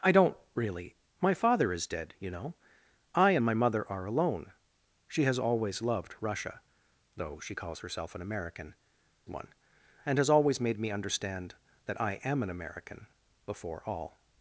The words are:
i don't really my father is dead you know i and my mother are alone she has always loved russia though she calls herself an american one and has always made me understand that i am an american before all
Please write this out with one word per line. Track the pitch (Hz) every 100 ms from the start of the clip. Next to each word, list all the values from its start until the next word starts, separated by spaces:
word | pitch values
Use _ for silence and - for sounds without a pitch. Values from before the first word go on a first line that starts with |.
i | 190
don't | 190 175 - _
really | - 110 87 87 _ _ _
my | 185
father | 190 226 240 113
is | 87 -
dead | 82 82 -
you | 95
know | 90 135 - _ _ _ _ _
i | - 196
and | 170
my | 117
mother | 110 120 107 -
are | 95
alone | 92 123 170 92 - _ _ _ _ _ _
she | -
has | 135 127
always | 117 117 107 95
loved | 117 107 - -
russia | 107 104 - - _ _ _ _ _ -
though | 80 76
she | -
calls | 104 87 78
herself | 90 - 85
an | -
american | 92 107 85 - 78 - _ _ _ _ -
one | 90 - _ _ _ _ _ -
and | 135
has | 139
always | 151 147 127
made | 120 104
me | 110
understand | 101 98 - 98 92 90 - _ _ -
that | 101
i | 110 98
am | 131 139
an | 98
american | 87 82 - - - 104 _ _ _ -
before | 104 87 80 -
all | 90 78 _ _ _